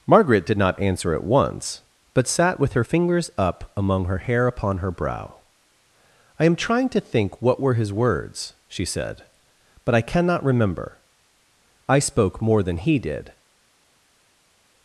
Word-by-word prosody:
Margaret 170 Hz, -, +6 dB
did 110 Hz, -, 0 dB
not 95 Hz, -2 st, +2 dB
answer 95 Hz, -2 st, -1 dB
at -, -, -3 dB
once, -, -, 0 dB, 0.3 s
but 130 Hz, -1 st, +2 dB
sat 175 Hz, +7 st, +2 dB
with 140 Hz, -3 st, +1 dB
her 120 Hz, -, +2 dB
fingers 175 Hz, +6 st, +1 dB
up 95 Hz, -4 st, -2 dB
among 95 Hz, -2 st, 0 dB
her 95 Hz, +1 st, -3 dB
hair 120 Hz, 0 st, +1 dB
upon 105 Hz, -6 st, -2 dB
her 95 Hz, 0 st, -4 dB
brow: 85 Hz, -, -7 dB, 1.0 s
"I 155 Hz, -, +3 dB
am 170 Hz, +1 st, +5 dB
trying 235 Hz, +9 st, +1 dB
to 210 Hz, -, +1 dB
think 105 Hz, -, -2 dB
what 125 Hz, +2 st, +2 dB
were 135 Hz, -2 st, +2 dB
his 110 Hz, -3 st, -1 dB
words," 115 Hz, +3 st, -2 dB
she -, -, -6 dB
said, -, -, -6 dB, 0.6 s
"but 120 Hz, -, +1 dB
I 115 Hz, -, +6 dB
cannot 175 Hz, +5 st, 0 dB
remember. 115 Hz, -, 0 dB, 0.9 s
I 135 Hz, +2 st, +6 dB
spoke 135 Hz, -8 st, 0 dB
more 110 Hz, -2 st, +3 dB
than 90 Hz, -2 st, -4 dB
he 145 Hz, -, +1 dB
did. -, -, -8 dB
120 Hz, 160 wpm, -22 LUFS, 100-155 Hz, 1.0 s, Margaret